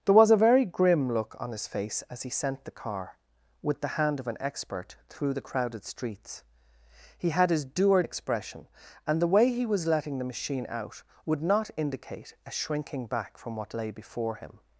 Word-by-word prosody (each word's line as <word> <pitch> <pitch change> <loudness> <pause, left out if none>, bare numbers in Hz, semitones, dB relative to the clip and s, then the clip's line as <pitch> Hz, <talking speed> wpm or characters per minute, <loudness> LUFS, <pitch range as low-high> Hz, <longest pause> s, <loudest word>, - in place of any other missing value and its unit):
There 195 - +7
was 220 0 +11
a 220 - +10
very 240 +5 +7
grim 175 -8 +3
look 110 -1 -2
on 120 - -5
his 110 -2 -5
face 100 +1 -3
as 125 -1 -8
he 130 - -8
sent 135 0 -2
the - - -12
car, 100 -4 -7 0.4
with 150 - -2
the 145 +2 -2
hand 150 -2 +2
of 130 - -9
an 115 - -2
expert, 140 0 -6
through 140 -1 -2
the 135 - -6
crowded 120 -5 -3
streets. 110 -5 -8 0.8
He 175 - +1
had 180 +2 +4
his 155 -4 +2
do 185 +9 +3
or 190 -1 +7
expression, 175 - -4 0.4
and 155 +2 +2
the 170 0 +3
way 215 +6 +7
he 245 0 0
was 200 -7 0
letting 150 -4 +1
the 125 0 -4
machine 130 0 -3
out 115 -2 -7 0.2
would 155 -2 0
not 205 +6 +2
indicate 145 -4 -6
a - - -13
shrinking 145 -4 -3
back 110 -4 -4
from 115 -1 -8
what 110 -1 -7
lay 110 -1 -4
before 115 +1 -5
him. 105 - -15
140 Hz, 205 wpm, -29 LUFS, 120-175 Hz, 0.8 s, was